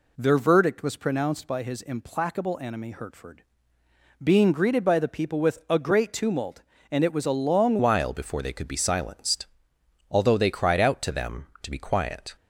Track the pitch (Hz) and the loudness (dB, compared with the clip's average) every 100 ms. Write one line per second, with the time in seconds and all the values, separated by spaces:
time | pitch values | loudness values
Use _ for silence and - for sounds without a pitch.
0 | _ - 131 143 123 180 180 - 143 - | _ -2 2 4 6 6 4 -2 -10 -6
1 | 147 135 147 151 - 131 120 123 - 120 | -4 -2 -2 -4 -6 -6 -6 -8 -8 -10
2 | - - 170 - 185 175 127 113 113 113 | -8 -6 -4 -4 -6 -6 -8 -10 -12 -12
3 | 104 - 85 - _ _ _ _ _ _ | -16 -16 -20 -20 _ _ _ _ _ _
4 | _ _ 139 202 202 147 208 254 185 165 | _ _ 4 6 6 4 2 2 2 2
5 | 151 - 156 156 160 - - 165 139 202 | 0 -4 -4 0 0 -2 -2 -2 2 0
6 | 220 - 220 160 98 - _ _ _ 143 | 0 -4 -2 -2 -6 -12 _ _ _ 0
7 | 165 160 143 135 139 180 233 226 120 104 | 0 0 -2 -2 0 2 2 2 2 2
8 | 65 65 - 76 65 - 71 67 - 90 | 0 -6 -6 -6 -6 -8 -8 -4 -2 -2
9 | 60 - - - - _ _ _ _ _ | -4 -10 -6 -6 -8 _ _ _ _ _
10 | _ 101 110 110 104 - 90 87 117 - | _ 2 4 4 2 2 0 4 2 0
11 | - 67 60 60 69 _ - 69 - 101 | -6 -6 -6 -10 -16 _ -12 -12 -4 -2
12 | 71 - - - | -2 -10 -16 -20